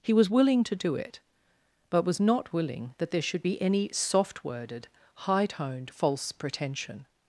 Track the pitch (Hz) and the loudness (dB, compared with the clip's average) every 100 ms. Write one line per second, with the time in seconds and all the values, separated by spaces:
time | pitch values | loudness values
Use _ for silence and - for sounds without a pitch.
0 | - 220 196 240 269 254 226 190 175 135 | 4 6 6 6 6 4 2 -2 -2 -4
1 | - - _ _ _ _ _ _ _ 170 | -6 -14 _ _ _ _ _ _ _ 0
2 | 180 175 208 240 - 170 160 - 120 - | 2 2 2 2 0 -4 -4 -6 -12 -8
3 | 170 175 151 175 180 - 190 196 202 - | -4 -2 -2 -2 -2 0 0 2 0 -4
4 | - 190 196 - 147 120 117 120 - _ | 2 2 2 -6 -10 -8 -10 -12 -14 _
5 | _ - - 190 202 - 139 131 127 - | _ -10 -2 0 0 -2 -6 -6 -12 0
6 | 151 139 - - 143 - 139 139 - 104 | 0 0 -6 -6 -6 -4 -6 -6 -10 -14
7 | 139 _ | -18 _